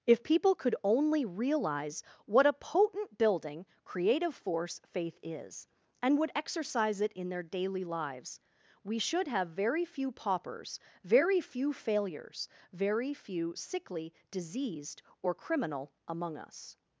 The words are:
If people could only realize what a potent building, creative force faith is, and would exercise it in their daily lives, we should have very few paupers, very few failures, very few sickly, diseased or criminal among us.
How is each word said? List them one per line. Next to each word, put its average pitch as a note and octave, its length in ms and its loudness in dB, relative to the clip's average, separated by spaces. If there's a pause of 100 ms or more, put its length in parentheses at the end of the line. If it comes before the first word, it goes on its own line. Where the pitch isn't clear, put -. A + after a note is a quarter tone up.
If A#3 160 8
people E4+ 320 4
could A#3 280 0
only C#4+ 420 2
realize F3 760 -2 (240)
what C4 220 6
a C#4+ 60 6
potent G4+ 680 0
building, F3 480 0 (160)
creative B3+ 500 0
force E3+ 560 -4
faith E3+ 320 -6
is, - 460 -12 (340)
and C#4 160 4
would D#4 160 0
exercise A3 680 -2
it G#3 120 0
in F3+ 160 -6
their F3+ 140 -4
daily F#3+ 400 -4
lives, D#3 560 -6 (440)
we A3 140 -4
should E4 300 0
have G3 220 0
very A3 360 0
few C4+ 260 -4
paupers, F3 680 -4 (240)
very D#4+ 360 6
few C#4 320 -2
failures, G3+ 760 -4 (240)
very G#3 400 0
few E3+ 420 -4
sickly, E3+ 560 -6 (200)
diseased F3 720 -6 (180)
or F3+ 140 0
criminal D#3 560 -2 (160)
among E3 280 -6
us. - 420 -14 (240)